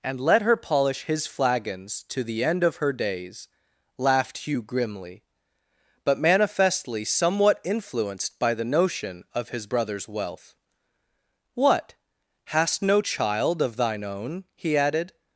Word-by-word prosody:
"And 130 -1 -4
let 165 - +5
her 235 +3 +5
polish 140 -9 0
his 155 -1 -2
flagons 110 -8 -2
to 130 - -4
the 115 0 -3
end 175 +5 +1
of 170 - +3
her 145 -2 +1
days," 95 -8 -5 0.5
laughed 130 +2 +1
Hugh 145 -5 -2
grimly, 105 -6 -5 0.8
but 140 - +3
manifestly 185 - +3
somewhat 200 - +3
influenced 120 - -3
by 115 0 +2
the 115 0 -4
notion 140 - 0
of 120 -1 -4
his 115 -4 -7
brother's 105 -4 -3
wealth. - - -8 1.0
"What, - - +2 0.5
hast 160 +1 +1
no 200 +1 +4
child 155 - 0
of 115 -3 -2
thine 110 -4 -1
own?" 120 - -7
he 155 -3 -1
added. 155 +5 +1
130 Hz, 135 wpm, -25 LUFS, 110-170 Hz, 1.0 s, let